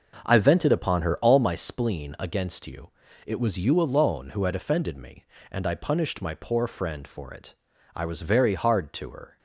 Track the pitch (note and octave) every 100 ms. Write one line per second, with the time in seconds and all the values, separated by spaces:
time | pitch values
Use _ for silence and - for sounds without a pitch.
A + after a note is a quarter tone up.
0 | _ - - A#2 G#2 F3 D3+ G#2+ - F2+
1 | E2 D2+ A#2 C#3 G2+ E2+ - - A#2 F2
2 | D2 - F2+ G2 F#2 - - B1+ - _
3 | _ - - G#2 A#2 F2+ G2 F3 D3+ C3+
4 | C#3 C#2+ C2 G2+ F#2 E2+ - D#3 A2 C2+
5 | - - _ - - - F2 E2+ - D#3+
6 | D#3+ - E2+ D#2+ - A#2 A#2+ - F2 D2
7 | C2+ - C#2 - - _ _ _ _ -
8 | E2+ E2 E2 A2+ B2 F#2 A#2 G#2+ D2+ -
9 | B1+ - - _